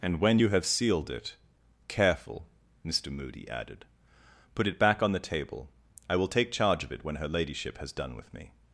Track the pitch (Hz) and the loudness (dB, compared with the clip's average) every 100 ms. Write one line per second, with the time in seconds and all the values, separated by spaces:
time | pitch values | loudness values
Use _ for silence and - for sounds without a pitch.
0 | 90 85 104 113 113 98 - - 117 87 | -2 2 4 6 6 4 2 0 2 0
1 | 67 60 - - _ _ _ _ - - | -2 -10 -10 -16 _ _ _ _ -10 2
2 | 95 82 - - 80 _ _ _ 80 - | 4 4 -6 -14 -14 _ _ _ -4 -4
3 | 71 69 65 - - 60 57 53 - _ | -4 -8 -8 -12 -10 -10 -10 -16 -20 _
4 | _ _ - - _ - 101 92 107 104 | _ _ -20 -20 _ -2 -2 4 4 4
5 | 107 92 - 80 69 - 65 _ _ - | 2 0 -2 -6 -4 -10 -14 _ _ -20
6 | - 92 95 120 120 - 104 85 67 - | 0 2 4 2 0 2 2 2 -2 -8
7 | 76 76 76 85 76 71 - - 69 - | -6 -6 -2 -2 -2 -4 -10 -10 -10 -8
8 | 67 57 - - - _ _ | -8 -8 -14 -16 -16 _ _